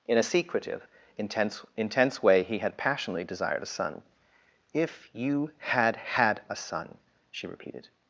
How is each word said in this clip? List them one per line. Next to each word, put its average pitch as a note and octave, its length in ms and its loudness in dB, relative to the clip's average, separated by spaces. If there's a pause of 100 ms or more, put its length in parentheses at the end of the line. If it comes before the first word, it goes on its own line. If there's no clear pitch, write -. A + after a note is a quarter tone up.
In A#2 100 4
a A2+ 60 6
secretive, - 640 0 (300)
intense G#2+ 460 -2 (140)
intense B2+ 460 2
way F#2+ 200 8
he G#2 160 -2
had G2+ 180 -2
passionately G2 480 -2
desired F2+ 380 -4
a - 100 -10
son. - 300 -6 (680)
"If - 400 -4
you C#3+ 460 -2
had A2+ 380 2
had A2 540 2
a G#2 60 -4
son" - 420 -8 (340)
she - 160 -10
repeated. - 400 -14 (220)